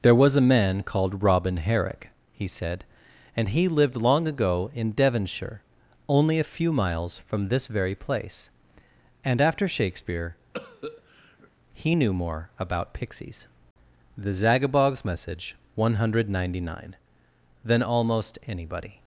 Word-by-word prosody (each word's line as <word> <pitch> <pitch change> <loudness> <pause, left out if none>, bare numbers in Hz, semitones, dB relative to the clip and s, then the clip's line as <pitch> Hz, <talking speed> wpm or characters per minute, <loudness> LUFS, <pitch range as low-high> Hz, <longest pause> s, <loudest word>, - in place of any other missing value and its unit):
"There 120 -1 +9
was 140 +3 +7
a 140 - +6
man 110 -7 +5
called 95 -1 -2
Robin 95 -2 +3
Herrick," 110 +7 -2 0.2
he 100 - -6
said; 90 0 -1 0.5
"and 115 -3 0
he 170 - +2
lived 145 -6 +3
long 135 +8 +3
ago 100 - -1
in 110 -2 -3
Devonshire 120 -6 0 0.5
only 150 +3 +4
a 155 - -1
few 165 -1 0
miles 85 - -2
from 100 -2 -3
this 130 +3 +1
very 100 -5 -2
place - - -3 0.8
and, 130 0 +2
after 165 +6 +3
Shakespeare, 85 - -3 1.4
he 160 0 -1
knew 135 - +3
more 85 -2 -5
about - - -4
pixies - - -10 0.7
THE 100 0 -5
ZAGABOG'S 130 +6 +3
MESSAGE 90 0 -6 0.2
one 110 +1 +1
hundred 115 0 +1
ninety 90 -2 -3
nine 80 - -12 0.7
than 115 +1 +3
almost 115 -2 0
anybody. 90 -7 -9
110 Hz, 130 wpm, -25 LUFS, 95-135 Hz, 1.4 s, There